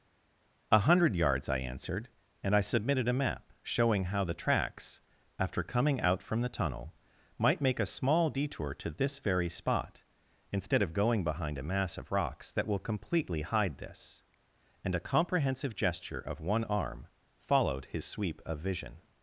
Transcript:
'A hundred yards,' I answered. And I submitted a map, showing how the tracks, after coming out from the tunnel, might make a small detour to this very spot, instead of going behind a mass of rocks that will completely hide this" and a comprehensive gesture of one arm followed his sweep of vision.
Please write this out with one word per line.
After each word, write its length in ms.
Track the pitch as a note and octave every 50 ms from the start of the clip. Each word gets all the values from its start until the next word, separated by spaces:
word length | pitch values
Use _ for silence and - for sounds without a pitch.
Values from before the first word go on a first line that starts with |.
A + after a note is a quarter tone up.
| _ _ _ _ _ _ _ _ _ _ _ _ _ _
'A 80 | A2 G#2+
hundred 340 | G2 C3+ F3 F3+ F3 C#3+ G2
yards,' 340 | E2+ E2 C#2+ C2 C2+ - -
I 100 | C#2 C2
answered. 500 | C2 B1 B1+ C2 - - F2 G2+ A#2 - _ _ _ _ _ _
And 120 | - G2 G#2
I 60 | G#2
submitted 480 | G2 - - A2+ G#2 B2 C#3 C3 A#2 A#2
a 40 |
map, 400 | B2 C3 C#3 G#2 C2+ - - _ - _
showing 420 | _ - - - A#2+ A#2 G#2+ G2 F#2+
how 180 | F2+ G2 G2+
the 120 | F#2+ E2+ E2+
tracks, 680 | - - - C#3 G2+ B1+ - - - - - - - _ _ _ _ _ _ _
after 280 | - F#2+ F#2 - - F2
coming 360 | - - A#2+ C3+ D3+ C#3 B2
out 220 | - F2+ F#2 -
from 200 | - - A2 A#2
the 60 | A#2+ B2
tunnel, 460 | - - F#2+ D#2 A#1+ A1+ B1 D#2+ - _ _ _ _ _ _ _ _ -
might 220 | A2+ B2 - -
make 200 | C#3+ C3 B2+ -
a 60 | G#2+
small 440 | - - - C3+ C3 D3+ E3+ E3+ D3+
detour 420 | A2 C3+ D3 C#3+ - - D#2+ C#2 C2+
to 160 | - - E2
this 280 | D2+ - C3+ C#3 - -
very 300 | - G2+ F#2 F2+ F2 E2+
spot, 540 | - - - B2+ B2 E2+ - - _ - _ _ _ _ _ _ _ _ _ _
instead 300 | - G2 - - C#3 A#2+
of 100 | G#2 E2
going 320 | D#2+ G2+ G2+ A#2 A#2+ G#2+ E2+
behind 340 | D#2+ D#2 D#2+ E2 D2+ D2+ C#2
a 40 |
mass 360 | C2+ D#2 F#2 G2 G2 F2+ - -
of 140 | C#2+ -
rocks 400 | G2 G2 F2+ C2 - _ - -
that 140 | - A2+ -
will 120 | G#2+ G#2 F#2+
completely 600 | - - G#2+ G#2 - - F3 E3+ - - F2 D#2
hide 380 | D2+ - - A2 G#2 F#2 C#2 -
this" 440 | - - - - - - - - _ _ _ _ _ _ _ _ _ _ _ _ -
and 100 | F#2+ F2
a 60 | E2+
comprehensive 760 | - - - C#3+ F3+ - - E3+ C#3 C3+ C3 - - B2+ A2
gesture 460 | - G#2+ F#2 E2+ - - - C#2 C2
of 180 | - - D#2+ C#2+
one 260 | D#2 E2+ G#2+ A2+ A2+
arm 440 | - G#2 G#2 D2+ A1+ A1 A#1 B1+ - _ _ _ _ _ _
followed 480 | - - C#3 C#3 A2+ D#2+ C2+ C2+ C2+
his 180 | - - E2
sweep 400 | - - - - G#2 F2 - - -
of 140 | - E2 D#2
vision. 420 | D#2+ F#2+ F#2+ - - A1+ A#1 - _ _ _ _